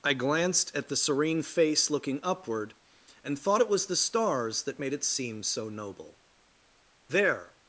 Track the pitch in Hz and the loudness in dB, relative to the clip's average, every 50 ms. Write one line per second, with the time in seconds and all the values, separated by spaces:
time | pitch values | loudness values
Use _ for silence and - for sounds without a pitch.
0 | - 147 143 127 123 139 151 160 170 185 175 - - - - 143 131 - 139 - | 2 0 0 2 2 2 2 2 2 2 2 0 0 0 -4 -6 -4 -2 -2 -2
1 | - 156 143 135 151 160 165 160 147 - - 175 160 156 151 - - - 147 139 | 0 2 2 2 2 2 0 -2 -2 0 4 4 4 4 4 2 2 2 0 -2
2 | - 147 131 147 - 180 185 185 - - 113 110 107 110 - _ _ _ - - | 0 -2 -4 -2 -2 -2 -2 -2 -4 -4 -4 -4 -4 -8 -12 _ _ _ -20 -20
3 | - - - - - 135 143 139 - 196 202 226 240 208 202 190 - - 180 - | -20 -20 -20 -12 -6 -6 -6 -2 2 2 4 4 4 4 4 0 0 0 0 0
4 | - - - 226 226 202 151 127 117 113 110 - - 139 131 - 143 135 139 143 | 0 0 2 2 2 2 2 0 0 -2 -4 -4 -6 -6 -6 -4 -4 -4 -2 -2
5 | - - - - 131 120 110 107 101 - - 127 110 110 107 107 107 101 90 - | -2 -4 -2 -2 -4 -4 -6 -6 -6 -4 -4 -4 -6 -6 -8 -8 -8 -8 -10 -12
6 | 78 78 - _ _ _ _ _ _ _ _ _ _ _ _ _ _ _ _ _ | -16 -20 -20 _ _ _ _ _ _ _ _ _ _ _ _ _ _ _ _ _
7 | _ - 139 190 202 175 131 98 87 - _ _ _ | _ -2 0 2 2 2 2 0 -6 -16 _ _ _